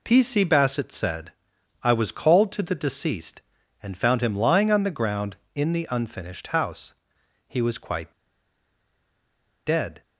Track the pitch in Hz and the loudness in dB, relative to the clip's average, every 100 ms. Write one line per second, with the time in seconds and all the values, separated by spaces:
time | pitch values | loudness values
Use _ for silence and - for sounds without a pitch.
0 | - 247 240 208 180 151 139 - 131 - | 4 4 4 2 4 4 4 0 -4 -2
1 | 95 80 82 _ _ _ _ _ 120 117 | -2 -4 -10 _ _ _ _ _ 0 2
2 | 107 - 160 175 214 - 175 170 143 - | 0 0 4 4 4 -2 -4 -4 -2 -2
3 | 165 95 - - _ _ _ _ 98 92 | -2 -4 -8 -16 _ _ _ _ -12 0
4 | 120 123 117 101 117 180 214 208 196 147 | 2 2 0 2 2 4 2 0 0 -2
5 | 110 104 104 - _ - 151 170 - 123 | -2 -2 -4 -8 _ -4 -2 -2 -2 -2
6 | 113 - 87 90 - 165 104 82 - _ | -2 -6 -10 -12 -4 -2 -2 -6 -16 _
7 | _ _ _ _ _ 127 120 113 - 82 | _ _ _ _ _ -2 -2 -2 -6 -6
8 | 82 _ _ _ _ _ _ _ _ _ | -6 _ _ _ _ _ _ _ _ _
9 | _ _ _ _ _ _ - 160 95 82 | _ _ _ _ _ _ -2 -2 -2 -8
10 | _ | _